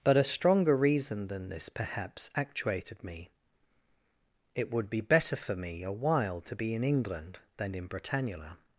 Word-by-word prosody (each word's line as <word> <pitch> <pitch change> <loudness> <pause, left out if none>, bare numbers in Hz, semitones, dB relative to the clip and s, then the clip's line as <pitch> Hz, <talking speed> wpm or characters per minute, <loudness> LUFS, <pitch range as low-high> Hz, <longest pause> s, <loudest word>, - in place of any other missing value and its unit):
But 140 0 +7
a 140 - +8
stronger 175 +3 +5
reason 135 -7 +2
than 95 -1 -7
this 95 - -6
perhaps - - -5
actuated - - -3
me. 85 +1 -11 1.3
It - - -2
would 115 -3 -1
be 110 0 -1
better 160 +9 +5
for 100 - -5
me 85 -1 -8
a 95 - -4
while 110 - +1
to 80 - -9
be 115 0 -3
in 115 +2 -1
England 100 - -1 0.2
than 100 -2 -4
in 90 -1 -7
Britannula. 95 - -4
110 Hz, 165 wpm, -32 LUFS, 90-135 Hz, 1.3 s, a